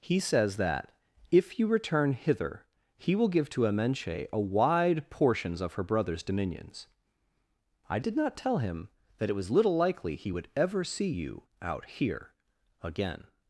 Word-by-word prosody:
He 180 +1 +1
says 105 - +2
that, 95 -4 -2 0.4
if 180 +7 +5
you 230 - +4
return 155 -11 +2
hither, 120 - -2 0.3
he 175 - 0
will 230 +3 +4
give 165 -6 +1
to 125 -4 +2
Amenche 110 -4 -1
a 110 - 0
wide 160 - +3
portions 95 -6 +1
of 90 -3 -5
her 100 - -3
brother's 90 -4 -1
dominions. 95 -4 -5 1.0
I - - -1
did 225 +4 -3
not 300 -4 +1
tell 260 -2 0
him 90 - -5 0.3
that 110 - -1
it - - +1
was 95 -2 -5
little 205 -6 +5
likely 175 +1 0
he 100 - -6
would 90 -1 -6
ever 185 -1 +2
see 195 +1 -2
you 85 - -6 0.2
out - - -6
here, - - -4 0.5
again." - - -5
130 Hz, 165 wpm, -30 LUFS, -, 1.0 s, if